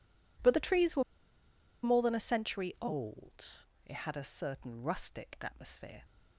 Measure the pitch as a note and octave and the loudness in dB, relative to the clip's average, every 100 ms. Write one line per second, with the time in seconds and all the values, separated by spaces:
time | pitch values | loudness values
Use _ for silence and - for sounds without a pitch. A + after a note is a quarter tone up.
0 | _ _ _ - B3 C#4+ - F4+ E4+ - | _ _ _ 4 4 4 2 4 4 2
1 | B3+ _ _ _ _ _ _ _ A#3+ A#3+ | -2 _ _ _ _ _ _ _ 2 4
2 | A#3+ A3+ - A3+ A3 - F3+ - F3+ D3+ | 4 2 2 2 -2 -4 -6 -4 -4 -4
3 | A2 - - - - - - _ - C#3 | -6 -10 -18 -18 -18 -18 -20 _ -14 -8
4 | D#3 C#3+ C3+ - D3+ C#3 B2+ A#2 C3 - | -6 -2 0 0 0 -6 -10 -6 -4 -2
5 | - - - - - - - - - - | -4 -6 -14 -10 -12 -10 -8 -8 -10 -16
6 | - - _ | -20 -20 _